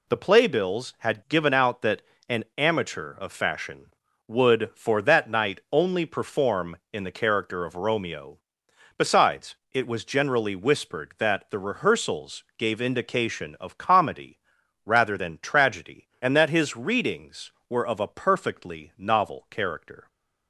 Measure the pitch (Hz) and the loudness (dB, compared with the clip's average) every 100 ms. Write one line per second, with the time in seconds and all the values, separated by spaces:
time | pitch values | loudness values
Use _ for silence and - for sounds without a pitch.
0 | _ 117 - 220 240 120 92 104 127 _ | _ -4 6 6 6 0 -2 -4 -8 _
1 | 113 107 _ 156 147 131 127 120 113 101 | -4 -4 _ 2 4 4 2 2 -2 -2
2 | _ _ - 120 - - 151 160 113 - | _ _ -6 -4 -4 -2 0 0 -4 -8
3 | 76 69 92 - 95 78 - 69 67 _ | -12 -12 -12 -4 -4 -4 -10 -14 -20 _
4 | _ _ - 113 123 113 104 _ - 107 | _ _ -6 2 4 4 0 _ -2 0
5 | 104 156 113 110 107 98 _ 143 185 180 | 4 2 2 -2 -2 -6 _ 0 0 -2
6 | 165 - 110 - 131 95 87 85 _ 107 | -4 -6 -4 0 0 0 -4 -12 _ -10
7 | 92 - 113 101 90 90 85 87 104 110 | -10 -2 0 0 -2 -8 -8 -4 -2 -2
8 | 90 76 71 78 _ _ _ _ _ - | -4 -12 -14 -20 _ _ _ _ _ -4
9 | 156 196 120 71 - - _ 131 123 117 | 2 6 4 2 -14 -20 _ -6 -4 -6
10 | - 135 143 123 104 95 113 147 - 82 | -2 -2 0 0 -2 -2 0 0 -2 -12
11 | 73 _ 110 98 _ 104 98 95 170 226 | -14 _ 0 0 _ -8 -6 0 2 2
12 | - 80 69 - _ - 113 107 123 123 | 0 -6 -8 -18 _ -4 -2 0 -2 -2
13 | 113 123 113 - 76 76 92 - - 185 | -2 -2 -2 -4 -12 -12 -16 -10 4 4
14 | 139 82 65 _ _ _ _ _ 98 117 | 4 -4 -16 _ _ _ _ _ 2 4
15 | 110 95 87 78 - 147 135 98 - - | 4 -2 -6 -8 0 2 2 0 -18 -20
16 | _ _ 127 143 156 165 147 117 139 247 | _ _ 2 4 4 2 0 -4 -4 -2
17 | 143 78 76 - - _ _ 120 117 104 | -2 -6 -14 -18 -20 _ _ -4 -2 -2
18 | 101 - - 196 - - 90 82 76 _ | -4 -2 0 0 -2 -8 -14 -14 -16 _
19 | 98 110 98 67 _ - 95 76 - - | 0 2 0 -6 _ -6 -4 -6 -14 -20
20 | _ _ _ _ | _ _ _ _